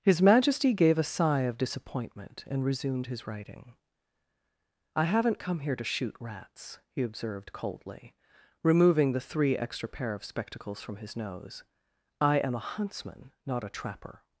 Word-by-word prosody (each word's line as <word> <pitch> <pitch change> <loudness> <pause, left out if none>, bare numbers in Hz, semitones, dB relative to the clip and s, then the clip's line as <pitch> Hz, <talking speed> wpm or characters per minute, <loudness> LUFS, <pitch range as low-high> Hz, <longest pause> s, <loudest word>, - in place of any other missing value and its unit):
His 190 -4 +5
Majesty 255 +6 +7
gave 160 -5 +6
a 160 - +3
sigh 150 -2 +2
of 120 -2 -2
disappointment, 120 -5 -6
and 135 -1 -2
resumed 135 -1 -1
his 120 -4 -8
writing. 110 +3 -11 1.2
"I 155 - +3
haven't 225 +6 +3
come 180 -2 -3
here 140 -2 -2
to 120 - -7
shoot 115 +1 -2
rats," 110 -5 -12
he 130 - -3
observed 110 -3 -7
coldly, - - -9 0.5
removing 165 -3 +6
the 130 0 -2
three 140 0 +1
extra 120 -1 -5
pair 115 -2 -5
of 100 - -11
spectacles 100 0 -8
from 105 - -10
his 105 -1 -11
nose. 100 -3 -9 0.6
"I 145 0 +5
am 135 -3 0
a - - -4
huntsman, 200 - -8
not 125 -4 -3
a 100 - -7
trapper." - - -10
130 Hz, 160 wpm, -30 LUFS, 115-160 Hz, 1.2 s, Majesty